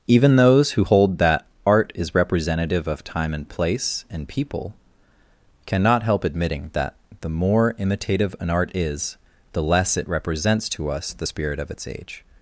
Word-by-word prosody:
Even 125 Hz, +3 st, +7 dB
those 130 Hz, +3 st, +7 dB
who 105 Hz, -, +2 dB
hold 100 Hz, -1 st, +4 dB
that 80 Hz, -3 st, +3 dB, 0.2 s
Art 105 Hz, +2 st, +4 dB
is 85 Hz, 0 st, -6 dB
representative 85 Hz, -1 st, 0 dB
of 75 Hz, -3 st, -5 dB
time 80 Hz, -1 st, -4 dB
and 75 Hz, -1 st, -8 dB
place -, -, -2 dB
and 75 Hz, -4 st, -9 dB
people 140 Hz, +1 st, -6 dB, 0.9 s
cannot 115 Hz, +5 st, +3 dB
help 105 Hz, -4 st, 0 dB
admitting 80 Hz, -4 st, -3 dB
that -, -, -3 dB, 0.2 s
the 80 Hz, -, -8 dB
more 105 Hz, +8 st, +2 dB
imitative 100 Hz, 0 st, -1 dB
an 85 Hz, -, -5 dB
art 90 Hz, +1 st, 0 dB
is, 80 Hz, -5 st, -4 dB, 0.3 s
the 85 Hz, -, -3 dB
less 90 Hz, +4 st, +2 dB
it -, -, -4 dB
represents 85 Hz, +5 st, -1 dB
to 75 Hz, -2 st, -4 dB
us -, -, -5 dB
the -, -, -6 dB
spirit 75 Hz, -2 st, -4 dB
of -, -, -8 dB
its -, -, -10 dB
age. -, -, -12 dB
90 Hz, 170 wpm, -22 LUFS, 80-105 Hz, 0.9 s, Even